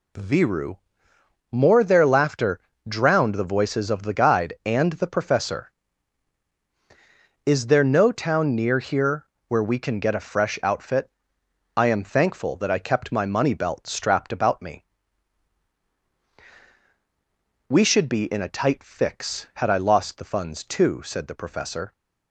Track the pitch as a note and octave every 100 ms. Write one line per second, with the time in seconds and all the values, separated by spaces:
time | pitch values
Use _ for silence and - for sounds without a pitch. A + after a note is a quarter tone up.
0 | _ - G2 D#3 D3 E2+ C#2+ F#2 _ _
1 | _ _ _ _ _ A#2+ C#3+ A#3 F#3+ F3+
2 | D3 C3 D3 - A2+ E2+ _ _ A2 A2
3 | C3 F#3+ A#2+ G2+ F2+ G2+ G#2 A2+ G#2 G2+
4 | G#2 G#2 C3 G#2 E2+ - G#2+ A#2 E3+ D#3+
5 | F3 - - A#2+ - - - _ _ _
6 | _ _ _ _ _ _ _ _ _ _
7 | _ _ _ _ - C#3+ A#2 D3 C3+ D3
8 | A3+ - E3 D#3+ D#3 A2+ A2+ B2+ - C#3
9 | C#3 D3 _ _ _ A#2 G#2+ B2 - G#2+
10 | G#2+ G#2 - G#2 G#2+ - G2 G2+ - C3
11 | - _ _ _ _ _ _ - A#2+ G#2+
12 | F#2+ C3 F3+ - F2+ F#2 G2 F#2+ - B2+
13 | - A#2 G2 G#2 C#3+ G#2+ F2 - - -
14 | A2 F#2+ - G2+ A2 - F2+ D2+ _ _
15 | _ _ _ _ _ _ _ _ _ _
16 | _ _ _ _ - - _ _ _ _
17 | _ _ _ _ _ _ _ D3 G#3+ A3+
18 | C#3+ A#2 G#2 G#2 F2+ - C#3 C#3 _ -
19 | F#2+ - - - - - A2+ G2 F#2+ G#2
20 | - - - G#2 E2+ D#2 - - E3 C2
21 | - - D2+ - - - - - F#2+ _
22 | _ _ _